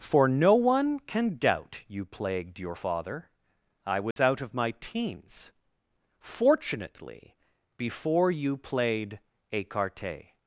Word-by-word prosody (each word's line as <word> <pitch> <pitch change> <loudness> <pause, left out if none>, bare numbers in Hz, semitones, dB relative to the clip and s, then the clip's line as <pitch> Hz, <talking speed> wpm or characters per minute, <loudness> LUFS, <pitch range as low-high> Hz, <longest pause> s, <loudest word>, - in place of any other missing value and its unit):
'For 140 -3 +5
no 160 +11 +7
one 265 +5 +4
can 230 - -2
doubt - - 0
you 100 -1 -8
plagued 90 -2 -6
your 90 -2 -8
father; 85 -1 -6 0.5
I 95 - 0
was 115 +7 -5
out 130 +1 +4
of 130 -5 -9
my 120 -2 0
teens, 225 - -8 0.7
fortunately, 280 +7 -1 0.4
before 160 +9 +1
you 140 -5 -2
played 115 -6 -2 0.3
écarté. 100 -2 -5
130 Hz, 115 wpm, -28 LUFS, -, 0.7 s, no